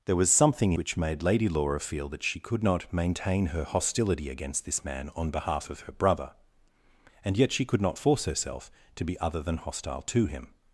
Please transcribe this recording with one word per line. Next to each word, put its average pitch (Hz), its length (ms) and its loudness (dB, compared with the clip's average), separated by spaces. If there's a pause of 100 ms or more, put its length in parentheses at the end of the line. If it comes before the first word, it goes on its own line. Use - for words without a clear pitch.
There 95 100 2
was 90 160 6
something 131 440 6
which 82 200 -4
made 80 280 0
Lady 107 260 4
Laura 73 300 0
feel 71 300 -6
that 73 120 -8
she - 180 -4
could 117 220 -4
not 92 320 2
maintain 90 540 0
her 78 160 -2
hostility 87 680 0
against 67 340 -6
this - 220 -6
man 69 300 -6
on 80 160 -2
behalf 76 400 -4
of 71 100 -10
her - 100 -14
brother; 76 420 2 (920)
and 98 120 -2
yet 127 160 4
she - 140 0
could 117 160 0
not 95 160 0
force - 280 2
herself 67 440 -6 (240)
to - 100 -6
be 85 140 -4
other 82 240 -2
than 82 160 -2
hostile 69 460 -8
to 117 240 2
him. 67 260 -10 (200)